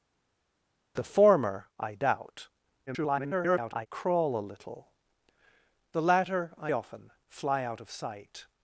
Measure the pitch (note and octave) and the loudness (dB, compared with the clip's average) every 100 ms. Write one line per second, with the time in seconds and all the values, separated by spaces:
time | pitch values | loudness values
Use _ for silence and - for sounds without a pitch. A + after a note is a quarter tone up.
0 | _ _ _ _ _ _ _ _ _ - | _ _ _ _ _ _ _ _ _ -10
1 | - - G#3 F3 A2 G2 - - A2 G2+ | -2 8 8 8 2 -4 -14 -10 -10 -2
2 | C3+ G2 - - - _ _ _ - B2+ | 0 0 -6 -18 -20 _ _ _ -8 -4
3 | D3 C#3 C#3+ F#3 F3 F3+ A#2 - A2+ - | -2 -2 -2 -2 0 0 -2 -8 -8 -6
4 | F#3 F3 D#3 A#2 G2+ G2+ - - - _ | 0 0 0 -2 -6 -12 -14 -16 -18 _
5 | _ _ _ _ _ _ _ _ _ E3 | _ _ _ _ _ _ _ _ _ 0
6 | E3 F3+ F3+ F#3+ E3+ - D3+ C3 - G#2+ | 4 4 2 -4 -4 -8 -2 -2 -4 -18
7 | G#2 _ _ - D3 C#3 B2 A2+ A2 - | -20 _ _ -6 -2 0 -2 -6 -12 -10
8 | C3+ G#2 G2+ - - _ | -8 -10 -16 -20 -20 _